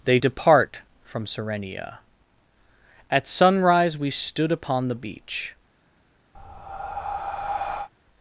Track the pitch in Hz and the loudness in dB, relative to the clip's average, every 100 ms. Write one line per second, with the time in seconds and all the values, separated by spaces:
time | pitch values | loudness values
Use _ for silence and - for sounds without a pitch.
0 | - 127 131 - - 147 - - - _ | 4 2 2 2 6 6 6 -6 -20 _
1 | - 117 107 - 110 104 98 92 - - | -12 -8 -6 -6 -6 -6 -6 -10 -12 -16
2 | _ _ _ _ _ _ _ _ _ _ | _ _ _ _ _ _ _ _ _ _
3 | _ 139 - - 180 190 180 175 175 151 | _ -2 0 6 6 6 4 4 2 0
4 | 143 - - - 160 165 - 127 127 120 | -4 -2 -4 -2 -2 -2 -2 -2 -2 -6
5 | 123 - - - - - _ _ _ _ | -10 -14 -10 -10 -10 -16 _ _ _ _
6 | _ _ _ - - - - - - - | _ _ _ -20 -20 -20 -16 -14 -10 -10
7 | - - - - 807 - - 807 807 _ | -8 -8 -8 -8 -6 -6 -6 -8 -12 _
8 | _ _ | _ _